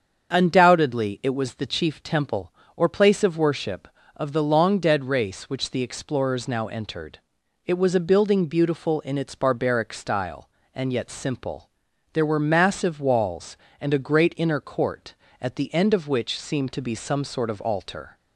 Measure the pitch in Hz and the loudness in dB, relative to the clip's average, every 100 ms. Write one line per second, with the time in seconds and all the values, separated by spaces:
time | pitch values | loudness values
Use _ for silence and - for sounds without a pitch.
0 | _ _ _ 180 180 180 175 175 147 117 | _ _ _ 2 6 8 8 8 4 0
1 | 104 101 135 131 131 - 135 - 165 - | -2 -2 -4 -2 -4 -6 -6 -2 -2 -4
2 | - 160 139 107 87 _ _ - 165 - | -4 -2 -2 -6 -8 _ _ -2 -2 4
3 | 202 202 202 160 151 135 - 90 - _ | 4 6 0 2 0 0 -6 -10 -12 _
4 | _ - 151 151 147 151 180 202 165 151 | _ -10 -4 -2 2 4 4 2 2 0
5 | 131 135 101 - - 135 - 135 123 - | 0 -2 -2 -6 -10 -8 -4 -4 -4 -8
6 | - 147 135 127 117 117 107 110 104 90 | -4 -2 0 -2 -4 -4 -4 -6 -8 -10
7 | 78 - _ _ _ _ - 180 185 185 | -14 -16 _ _ _ _ -4 0 2 0
8 | 165 190 208 196 165 165 170 160 - 156 | 2 2 4 0 2 2 0 0 -2 -2
9 | 139 139 135 - 135 120 127 123 107 - | -4 -6 -6 -2 0 0 0 0 -4 -10
10 | - 104 90 69 - _ _ - 131 120 | -4 -4 -4 -10 -18 _ _ -8 -4 -4
11 | - - 139 123 90 71 _ _ _ _ | -6 -8 -6 -6 -8 -10 _ _ _ _
12 | _ 160 151 151 151 160 190 - 185 147 | _ -2 0 0 2 4 2 2 -4 -2
13 | 135 120 101 82 - - _ _ 143 143 | 0 2 0 -6 -14 -20 _ _ -2 -2
14 | 127 156 170 - 165 147 - - 123 - | 2 4 4 2 -2 -2 -6 -4 -4 -4
15 | - _ _ _ 127 - 139 160 208 170 | -18 _ _ _ -8 -4 -4 0 2 0
16 | 147 131 113 - - 151 135 - 123 110 | 0 -2 -2 -10 -4 -4 -4 -6 -6 -8
17 | - 143 135 - 113 101 113 98 - 80 | -4 -4 -2 -4 -4 -4 -4 -4 -6 -14
18 | 67 _ _ | -16 _ _